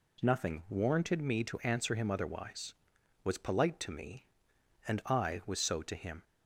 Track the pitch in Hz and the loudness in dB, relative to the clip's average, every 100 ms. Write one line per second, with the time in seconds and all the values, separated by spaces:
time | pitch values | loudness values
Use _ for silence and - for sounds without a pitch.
0 | _ - 120 131 92 80 - 101 113 160 | _ 2 4 4 2 -4 -2 2 4 4
1 | 160 165 143 113 117 - 120 117 - 113 | 2 0 0 0 0 -4 -2 0 0 0
2 | 110 95 80 85 - - - - _ _ | 2 0 -2 -4 -8 -10 -12 -14 _ _
3 | _ _ 98 - - 95 165 156 - 78 | _ _ -2 -2 0 4 2 2 -8 -8
4 | 87 117 _ _ _ _ _ _ - 107 | -10 -12 _ _ _ _ _ _ -2 -2
5 | - 131 87 90 - 92 - 82 76 - | 2 2 2 -2 -4 -2 0 -2 -4 -8
6 | 85 78 - _ | -8 -10 -14 _